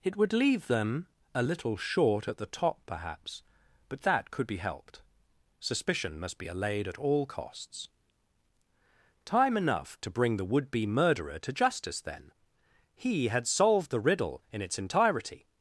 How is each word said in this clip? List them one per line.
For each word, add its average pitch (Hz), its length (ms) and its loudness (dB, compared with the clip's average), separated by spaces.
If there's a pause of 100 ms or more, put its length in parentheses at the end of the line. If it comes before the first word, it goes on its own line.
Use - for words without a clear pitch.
It 190 120 -2
would 208 180 4
leave 247 340 4
them 117 400 0 (260)
a 123 100 0
little 123 360 0
short 107 500 2
at 110 100 -6
the 107 100 -6
top - 400 -2
perhaps, - 560 -10 (460)
but - 140 -10
that 170 280 0
could 123 160 -4
be 101 100 -6
helped. 87 440 -8 (580)
Suspicion - 600 -4
must 87 200 -8
be 87 80 -10
allayed 101 400 -2
at 92 120 -8
all 143 280 2
costs. - 640 -12 (1400)
Time 247 320 4
enough 131 440 0
to - 80 -8
bring 117 280 2
the 98 80 -2
would 131 260 2
be 110 160 0
murderer 104 520 2
to - 120 -6
justice - 480 -2
then - 320 -12 (680)
he 175 300 0
had 120 200 0
solved 202 440 4
the 123 80 0
riddle 110 420 0 (100)
in 104 100 -6
its 92 180 -6
entirety. 170 680 0 (160)